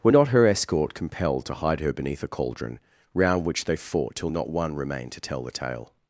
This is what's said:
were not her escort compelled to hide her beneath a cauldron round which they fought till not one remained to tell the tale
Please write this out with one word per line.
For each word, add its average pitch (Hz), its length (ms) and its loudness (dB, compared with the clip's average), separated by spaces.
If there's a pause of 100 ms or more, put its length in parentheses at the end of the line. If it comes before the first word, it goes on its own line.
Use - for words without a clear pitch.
were 113 80 8
not 143 200 8
her 120 180 6
escort 90 480 2
compelled 78 520 -2
to - 80 -8
hide 78 260 -2
her 76 120 0
beneath 71 300 -6
a - 60 -8
cauldron 60 500 -6 (360)
round 90 300 4
which 82 200 -2
they 82 120 0
fought 76 380 -4
till 85 160 -4
not 78 220 -4
one 82 260 -2
remained 69 360 -6
to - 100 -16
tell 65 200 -6
the 62 100 -10
tale 62 420 -8 (160)